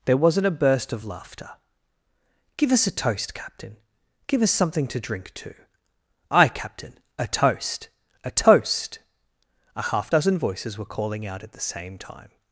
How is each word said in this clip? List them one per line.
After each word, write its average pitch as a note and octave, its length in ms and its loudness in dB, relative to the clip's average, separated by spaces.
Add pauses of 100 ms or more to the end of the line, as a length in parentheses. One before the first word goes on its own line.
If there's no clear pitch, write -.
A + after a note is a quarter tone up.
There C3 120 4
wasn't E3 300 4
a F#3+ 40 2
burst C3+ 400 2
of A2 140 -8
laughter. - 460 -14 (1040)
"Give C4 160 2
us B3 140 4
a F#3+ 60 -2
toast, - 420 -4
Captain! - 440 -14 (500)
Give B3 140 2
us A3 100 4
something D#3 360 0
to B2 120 -6
drink F#2+ 340 -8
to! - 200 -14 (760)
Aye, D#3 180 8
Captain, - 520 -10 (180)
a A#2+ 100 -2
toast! - 640 -2 (340)
A B2+ 60 -6
toast!" - 720 4 (760)
a A#2+ 60 -6
half - 280 -2
dozen E3+ 300 2
voices G#2 400 -4
were A2 80 -8
calling G#2+ 400 -6
out F#2+ 160 -8
at G#2+ 100 -16
the - 80 -20
same F2+ 380 -10
time. - 320 -18 (220)